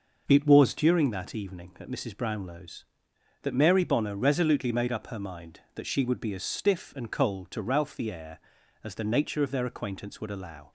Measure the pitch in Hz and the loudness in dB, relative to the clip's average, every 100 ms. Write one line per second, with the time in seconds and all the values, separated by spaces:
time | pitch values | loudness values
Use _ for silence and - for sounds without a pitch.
0 | _ _ - 139 143 143 127 - 156 175 | _ _ 4 4 10 8 8 4 2 4
1 | 139 101 92 110 95 90 87 - 95 127 | 2 0 -6 -8 -8 -10 -14 -14 -10 -8
2 | 117 98 117 107 90 85 85 - _ _ | -8 -4 -4 -2 -6 -10 -14 -18 _ _
3 | _ _ _ _ 139 123 156 190 165 131 | _ _ _ _ -4 2 4 4 4 2
4 | 107 101 131 151 160 151 123 117 120 117 | 0 0 0 2 2 2 2 0 -2 -4
5 | - 113 101 87 85 - _ - - 143 | -6 -8 -8 -10 -14 -18 _ -12 -4 -2
6 | 123 120 110 95 - - 202 185 - 139 | -2 -2 -2 -6 -8 -2 0 0 -4 -10
7 | 113 - 120 98 92 - 101 139 147 - | -8 0 0 0 -8 -8 -2 -2 -2 -6
8 | 113 85 80 80 _ _ _ _ 110 - | -6 -6 -12 -14 _ _ _ _ -12 -6
9 | 107 120 151 151 139 131 123 - 107 95 | 0 0 0 -2 -2 -2 -4 -4 -8 -6
10 | 104 - 104 98 90 76 71 | -10 -10 -8 -8 -10 -12 -16